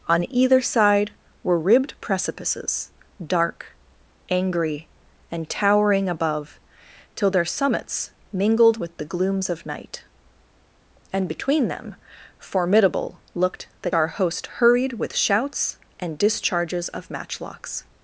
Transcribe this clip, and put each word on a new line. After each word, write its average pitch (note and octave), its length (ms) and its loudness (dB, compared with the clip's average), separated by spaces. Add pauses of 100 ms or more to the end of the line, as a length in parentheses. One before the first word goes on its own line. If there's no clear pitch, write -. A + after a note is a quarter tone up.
On E3+ 240 0
either B3+ 300 4
side G#3 500 2 (320)
were F3 160 2
ribbed A3 420 4
precipices, - 920 -4 (340)
dark, E3+ 520 -2 (520)
angry, E3+ 600 -2 (400)
and D#3+ 200 -6
towering G3+ 600 2
above, D#3 500 -4 (560)
till G3 160 2
their F3+ 140 2
summits - 640 -4 (200)
mingled A3 460 4
with F3+ 200 -8
the D#3 80 -6
glooms F#3 440 -2
of E3 160 -6
night; - 400 -10 (1080)
and F#3+ 140 0
between C4+ 400 0
them - 300 -8 (420)
formidable F#3 840 2 (140)
looked F3+ 320 -2 (160)
the F3 100 -2
our D#3+ 140 2
host E3+ 400 -2
hurried B3 480 2
with E3+ 200 -4
shouts - 600 -2 (240)
and D#3+ 180 -6
discharges F3 680 -2
of - 200 -10
matchlocks. - 760 -10 (180)